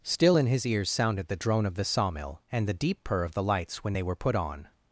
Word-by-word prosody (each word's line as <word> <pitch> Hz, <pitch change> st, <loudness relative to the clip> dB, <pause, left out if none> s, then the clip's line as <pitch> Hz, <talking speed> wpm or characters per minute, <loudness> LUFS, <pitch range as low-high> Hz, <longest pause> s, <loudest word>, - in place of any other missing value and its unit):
Still 170 Hz, 0 st, +6 dB
in 145 Hz, -4 st, +5 dB
his 125 Hz, 0 st, +1 dB
ears 105 Hz, -6 st, 0 dB
sounded 110 Hz, -5 st, 0 dB
the 100 Hz, -, -3 dB
drone 110 Hz, -1 st, +1 dB
of 95 Hz, -3 st, -4 dB
the 100 Hz, -, -2 dB
sawmill 80 Hz, -7 st, -2 dB
and 115 Hz, -4 st, -1 dB
the 105 Hz, -, 0 dB
deep 165 Hz, -, -2 dB
purr 95 Hz, -4 st, -1 dB
of 85 Hz, -2 st, -6 dB
the 100 Hz, -, -1 dB
lights 95 Hz, -4 st, -2 dB
when 105 Hz, -2 st, -2 dB
they 95 Hz, -1 st, -2 dB
were 90 Hz, 0 st, -3 dB
put 130 Hz, -4 st, 0 dB
on. 80 Hz, -7 st, -5 dB
100 Hz, 270 wpm, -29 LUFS, 90-115 Hz, -, Still